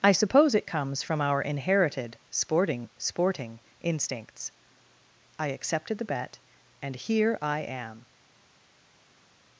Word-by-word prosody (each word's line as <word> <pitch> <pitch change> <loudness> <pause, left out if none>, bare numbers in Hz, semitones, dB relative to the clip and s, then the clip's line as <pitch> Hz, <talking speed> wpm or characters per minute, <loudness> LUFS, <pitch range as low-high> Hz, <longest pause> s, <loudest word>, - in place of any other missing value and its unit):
I 200 - +10
suppose 260 - +6
it 210 - +3
comes 140 -3 -2
from 155 -2 -1
our 140 -1 +2
inherited 145 -5 +1
sporting 155 -8 +1
sporting 145 -11 -1 0.2
instincts. 140 -8 -3 0.9
I 155 -1 -2
accepted 160 +9 -3
the 235 - -3
bet - - -5 0.4
and 140 -2 -6
here 220 - +2
I 150 0 -1
am." 120 -5 -8
150 Hz, 115 wpm, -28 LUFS, 135-190 Hz, 0.9 s, I